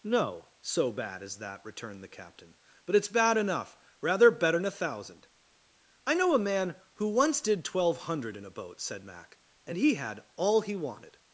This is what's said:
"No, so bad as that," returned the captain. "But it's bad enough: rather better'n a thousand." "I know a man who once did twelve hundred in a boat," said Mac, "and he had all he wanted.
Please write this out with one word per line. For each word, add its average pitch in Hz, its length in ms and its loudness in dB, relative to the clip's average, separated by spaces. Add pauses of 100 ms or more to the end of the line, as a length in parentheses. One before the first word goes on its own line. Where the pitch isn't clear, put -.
"No, 165 460 0 (120)
so 135 300 0
bad 104 300 -8
as 98 160 -12
that," 101 260 -10
returned 104 400 -12
the 92 40 -14
captain. 87 480 -18 (300)
"But 185 100 0
it's 208 120 4
bad 226 300 2
enough: 180 400 -2 (240)
rather 196 300 8
better'n 170 340 2
a 196 60 -2
thousand." 107 560 -8 (800)
"I 302 80 2
know 359 180 4
a 262 60 6
man 196 360 0 (200)
who 208 140 -2
once 269 300 2
did 202 240 0
twelve 170 360 0
hundred 127 360 -6
in 101 100 -12
a 98 40 -12
boat," 90 320 -12
said 98 240 -8
Mac, 87 340 -18 (280)
"and 170 100 -8
he 240 200 2
had 110 280 -8 (120)
all 208 260 2
he 202 120 -6
wanted. 131 440 -8 (160)